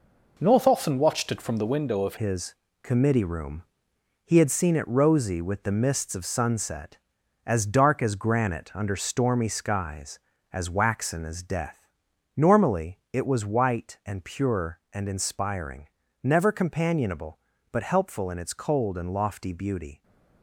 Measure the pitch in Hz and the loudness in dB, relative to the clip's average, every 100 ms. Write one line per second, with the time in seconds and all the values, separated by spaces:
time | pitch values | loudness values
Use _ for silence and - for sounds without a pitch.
0 | _ _ _ _ 165 247 269 254 - 131 | _ _ _ _ 4 6 6 4 0 2
1 | 156 - - - - 113 107 143 143 101 | 2 2 -6 -6 -2 -2 0 0 0 0
2 | 98 - 107 92 - _ _ _ - 123 | -2 -2 -2 -2 -6 _ _ _ -2 2
3 | 143 131 90 85 71 78 - _ _ _ | 4 4 2 -4 -6 -10 -14 _ _ _
4 | _ _ _ 165 147 - 180 160 - 123 | _ _ _ 6 6 2 2 0 0 4
5 | 151 156 110 85 85 101 101 104 131 139 | 4 4 2 -2 -2 -4 -2 0 2 0
6 | - 95 87 - 120 113 - 76 - - | -4 -8 -6 -2 0 0 -4 -8 -12 -20
7 | _ _ _ _ - 117 104 131 143 143 | _ _ _ _ -2 0 2 4 4 4
8 | 117 101 110 113 107 78 - 92 104 95 | -2 0 0 2 0 -4 -10 -6 -4 -2
9 | - - 123 123 113 - - 101 82 76 | -2 0 2 2 0 -2 -2 -2 -2 -8
10 | 71 - _ _ _ 92 87 87 110 110 | -14 -20 _ _ _ -6 -2 2 2 0
11 | - 82 80 82 90 92 80 - _ _ | -6 -6 -8 -10 -6 -6 -6 -12 _ _
12 | _ _ _ - 160 214 170 90 80 - | _ _ _ 2 6 6 4 0 -6 -12
13 | _ 123 131 127 104 110 127 117 - - | _ -4 0 -2 0 0 0 0 -6 -18
14 | - 98 - - 135 104 82 82 _ 101 | -10 -10 -10 -4 -2 0 -4 -8 _ -6
15 | 98 95 - - 101 98 73 65 71 _ | -6 -4 -6 -4 -4 -4 -8 -12 -18 _
16 | _ _ 127 165 202 208 175 - 165 165 | _ _ 0 2 2 0 -2 0 0 0
17 | 110 80 78 - _ _ _ 117 - 180 | 0 -4 -10 -14 _ _ _ -6 0 0
18 | 196 - 92 87 85 - - 147 107 90 | 0 -6 -6 -6 -8 -8 -2 0 0 -4
19 | 87 95 104 - 95 85 98 95 73 71 | -4 -2 -4 -4 -10 -6 -4 -4 -8 -16
20 | _ _ _ _ | _ _ _ _